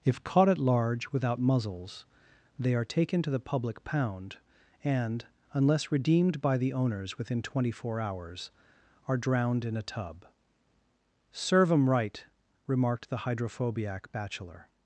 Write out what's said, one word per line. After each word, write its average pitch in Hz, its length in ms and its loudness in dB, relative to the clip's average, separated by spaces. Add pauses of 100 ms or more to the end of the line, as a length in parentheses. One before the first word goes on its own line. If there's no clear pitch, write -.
"If 131 200 2
caught 190 260 4
at 185 80 2
large 120 520 0
without 123 300 -2
muzzles, 107 640 0 (520)
they 123 160 0
are 117 120 0
taken 170 360 0
to 156 80 -2
the 135 100 0
public 120 440 -4
pound, 98 540 -4 (460)
and, 120 420 -2 (280)
unless 143 380 2
redeemed 156 500 2
by 135 160 2
the 131 160 0
owners 113 460 -2
within 117 240 -4
twenty 127 280 -2
four 113 280 -6
hours, 90 500 -8 (580)
are 135 100 2
drowned 120 460 0
in 113 140 -4
a 107 60 -6
tub" 87 420 -10 (1040)
"Serve 185 400 4
'em 143 160 6
right," 123 380 0 (400)
remarked 120 460 0
the 127 180 -4
hydrophobiac 113 840 -4
bachelor. 95 580 -10 (160)